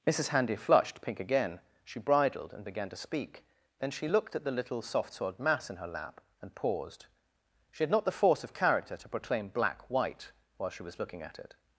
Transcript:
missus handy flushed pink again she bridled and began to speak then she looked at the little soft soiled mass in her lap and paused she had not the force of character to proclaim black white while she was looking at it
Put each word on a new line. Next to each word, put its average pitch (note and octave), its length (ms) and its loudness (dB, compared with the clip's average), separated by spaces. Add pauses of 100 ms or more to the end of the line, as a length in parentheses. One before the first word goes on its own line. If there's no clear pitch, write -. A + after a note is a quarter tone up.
missus D#3 240 2
handy B2+ 260 2
flushed - 460 4
pink G#2+ 180 -6
again G2 400 0 (260)
she - 140 -10
bridled C#3 540 2
and G#2 120 -12
began G2+ 240 -4
to - 60 -10
speak - 480 -6 (360)
then C3+ 120 -2
she D#3 160 -4
looked D#3+ 300 2
at C#3+ 80 -4
the C#3+ 80 -2
little B2 300 -2
soft - 320 -2
soiled F#2+ 260 -4
mass D3 300 0
in F#2 80 -8
her F2 100 -8
lap D#2+ 320 -10 (220)
and G2 140 -14
paused E2+ 500 -4 (680)
she - 120 -4
had D3 60 -2
not G#3 160 2
the F3+ 60 2
force E3+ 320 4
of A2+ 100 -14
character A#2+ 420 2
to - 120 -16
proclaim A2 420 -4
black G#2+ 400 0
white A#2+ 420 -2 (260)
while F#2+ 120 -4
she - 140 -12
was E2+ 160 -12
looking F2+ 220 -6
at - 180 -12
it - 160 -18 (220)